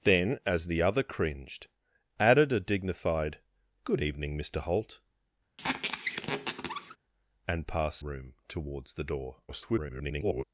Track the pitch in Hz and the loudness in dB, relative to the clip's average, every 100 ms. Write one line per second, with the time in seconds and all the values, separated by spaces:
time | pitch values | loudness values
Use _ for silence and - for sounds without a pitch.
0 | 107 92 92 139 - 85 85 82 87 117 | 8 6 6 0 2 0 2 4 4 4
1 | 131 - 82 71 67 - - _ _ _ | -2 -2 -2 -2 -12 -16 -16 _ _ _
2 | _ - 107 131 147 117 92 101 92 87 | _ 4 8 8 6 4 2 0 0 -2
3 | 90 80 78 - _ _ _ _ - 208 | 0 2 0 -4 _ _ _ _ -2 0
4 | 76 71 73 73 73 78 71 87 - - | 0 -2 -4 -4 -4 -6 0 0 -2 -16
5 | _ _ _ _ _ - 247 - 220 - | _ _ _ _ _ -8 -6 -4 -6 -6
6 | - - - 143 135 - - 1047 - - | -6 -6 -4 -4 -6 -8 -8 -10 -12 -20
7 | _ _ _ _ - 85 78 82 78 - | _ _ _ _ -4 -4 -2 -2 0 -2
8 | 73 69 65 - - 87 73 71 - - | -8 -8 -12 -20 -10 -8 -6 -8 -10 -8
9 | 73 73 64 - - - - 113 73 65 | -6 -4 -6 -12 -14 -14 -2 -2 -2 -6
10 | 71 73 101 69 67 | -4 -2 -2 -2 -4